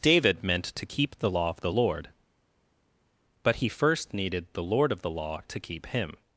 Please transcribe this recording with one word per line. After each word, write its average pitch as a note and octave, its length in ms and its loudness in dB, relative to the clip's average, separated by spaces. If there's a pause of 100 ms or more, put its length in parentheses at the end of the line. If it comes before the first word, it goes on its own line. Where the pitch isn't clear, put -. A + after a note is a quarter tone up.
David D#3 420 6
meant F2+ 220 0
to - 220 -8
keep - 320 -4
the G#2+ 140 0
law F2 200 2
of E2 120 -6
the F2 120 0
Lord, F2 400 0 (1300)
but A#2 140 4
he A#2+ 120 0
first - 440 0
needed F2+ 400 -4
the F2+ 100 -4
Lord B2 280 2
of G2 100 -6
the F2 80 -4
law D#2 380 -6
to - 120 -10
keep - 280 -12
him. G2+ 280 -4 (220)